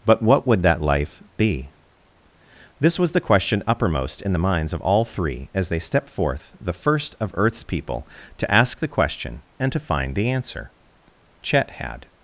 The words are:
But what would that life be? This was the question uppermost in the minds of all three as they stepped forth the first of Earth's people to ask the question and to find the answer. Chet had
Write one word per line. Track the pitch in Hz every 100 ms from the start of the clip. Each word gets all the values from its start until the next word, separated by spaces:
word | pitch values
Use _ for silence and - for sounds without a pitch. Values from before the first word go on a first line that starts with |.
But | - 110
what | 110 143 131
would | 104
that | 87 80
life | 76 71 73 - - -
be? | 107 71 69 _ _ _ _ _ _ _ _ - - _
This | 156 -
was | 175
the | 180
question | - 101 - 101 -
uppermost | 120 104 73 65 -
in | 98
the | 87
minds | 92 87 78
of | 80
all | 85 101
three | 117 - 80 62 69
as | 98 87
they | 82
stepped | - 139 -
forth | - 78 67 - -
the | 107
first | - 147 151 - -
of | 104
Earth's | - 110 117
people | - 78 - 60 - - - -
to | -
ask | 104 127 -
the | 151
question | - 76 - - 60 - _
and | 131
to | 151
find | - 76 67 67
the | 117
answer. | 131 - - 52 _ _ _ _ _ _ _
Chet | - 139 -
had | - - - - _